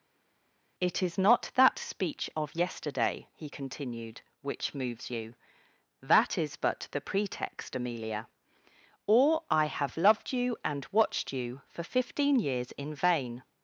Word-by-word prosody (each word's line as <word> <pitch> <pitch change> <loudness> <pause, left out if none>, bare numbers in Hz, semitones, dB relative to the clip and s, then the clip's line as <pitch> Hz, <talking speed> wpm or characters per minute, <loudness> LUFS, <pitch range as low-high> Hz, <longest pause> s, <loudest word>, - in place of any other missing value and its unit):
"It 180 0 0
is 180 -1 -1
not 210 +6 +5
that 260 0 +7
speech 180 -5 -3
of 150 -2 -3
yesterday," 155 -7 -1
he 150 -2 -9
continued, 125 -5 -7 0.2
"which 140 +1 -4
moves 125 -3 -4
you. 115 -1 -6 0.7
That - - +5
is - - -2
but - - -1
the - - -1
pretext, 200 -8 -3
Amelia, 115 -3 -4 0.8
or 290 +9 +5
I 155 -1 +4
have 140 -3 -3
loved 210 - +4
you 245 -2 0
and 140 -3 -2
watched 220 +2 +2
you 125 0 -4
for 170 - -8
fifteen 260 - +2
years 125 - -2
in 145 +2 -6
vain. 140 -7 +1
150 Hz, 135 wpm, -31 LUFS, 125-200 Hz, 0.8 s, that